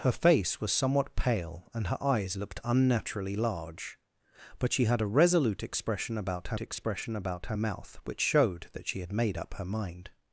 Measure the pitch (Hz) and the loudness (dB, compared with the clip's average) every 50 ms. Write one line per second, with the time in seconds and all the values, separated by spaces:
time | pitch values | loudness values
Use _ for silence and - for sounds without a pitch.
0 | - 131 - - - 170 170 113 92 - - - 110 104 - - 139 131 139 139 | 2 0 0 4 6 6 6 6 4 0 -4 -4 -4 -2 0 0 0 2 2 2
1 | 135 - - - - 131 117 98 85 82 80 82 - - - 120 107 87 - - | 0 2 0 2 4 4 2 2 0 -4 -8 -12 -14 -8 -4 -4 -2 -2 -2 0
2 | - 139 131 110 98 95 - 95 101 - - - - 117 120 131 131 127 123 110 | 2 2 2 2 0 -2 -4 -6 -6 -6 -8 -6 -2 2 4 6 6 6 4 2
3 | - - - 104 95 98 101 104 117 117 98 85 82 82 80 - - - - _ | 0 -4 -6 -4 -4 -2 -2 0 0 0 0 -2 -6 -8 -10 -12 -12 -14 -14 _
4 | _ _ _ _ _ _ _ - - - - - - 123 - - 123 110 120 107 | _ _ _ _ _ _ _ -20 -20 -20 -6 -2 -2 0 2 2 2 2 4 2
5 | 110 101 104 135 170 180 180 170 139 113 98 - - 101 - - - - 107 95 | 2 2 4 4 4 6 6 4 4 2 0 -2 -6 -6 -6 -6 -4 -4 -4 -4
6 | - - 113 110 95 95 90 90 - - 127 107 110 - - - - 113 101 - | -4 -4 -4 -2 -2 -2 -4 -4 -4 -4 -4 -4 -4 -6 -10 -6 -4 -4 -4 -4
7 | - 120 110 107 - 95 90 90 - - 110 101 110 110 92 - - - - - | -4 -6 -6 -4 -4 -4 -4 -4 -4 -4 -2 -2 -2 -2 -2 -6 -10 -14 -16 -10
8 | - - - - - - - 151 131 101 90 85 - - _ - - - - 95 | -8 -8 -4 -2 -2 2 4 4 4 4 0 -6 -12 -12 _ -8 -8 -6 -6 -6
9 | 90 85 98 110 120 107 90 82 85 - - - 92 90 104 110 104 90 87 90 | -6 -2 0 0 0 0 0 -4 -6 -6 -6 -8 -6 -4 -4 -4 -4 -6 -8 -12
10 | 90 - _ _ _ _ | -14 -18 _ _ _ _